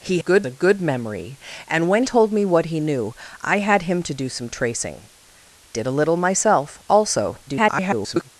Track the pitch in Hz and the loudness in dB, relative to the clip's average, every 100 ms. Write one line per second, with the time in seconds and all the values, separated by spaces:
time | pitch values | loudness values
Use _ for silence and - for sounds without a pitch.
0 | - 180 165 190 135 127 180 202 170 127 | -2 -2 2 2 2 0 2 2 0 -2
1 | 113 101 85 135 - - - 160 170 208 | -4 -8 -10 -14 -18 -18 -4 0 2 2
2 | 254 240 220 208 202 170 165 160 151 139 | 2 4 4 2 2 2 2 -2 -2 -2
3 | 107 - - - - 190 202 202 170 180 | -4 -8 -20 -10 -2 0 2 2 2 -2
4 | 165 135 131 - 120 - 120 117 101 64 | -2 -6 -6 -6 -10 -4 -4 -4 -8 -10
5 | - - - _ - _ _ 113 123 135 | -20 -20 -20 _ -20 _ _ -6 -2 0
6 | 151 170 180 190 220 170 143 - - 208 | 2 2 2 2 2 2 0 -14 2 2
7 | 214 - 98 - - 135 214 - 185 113 | 2 -2 -2 -6 -8 0 0 0 -2 -4
8 | 101 - - | -2 -6 -6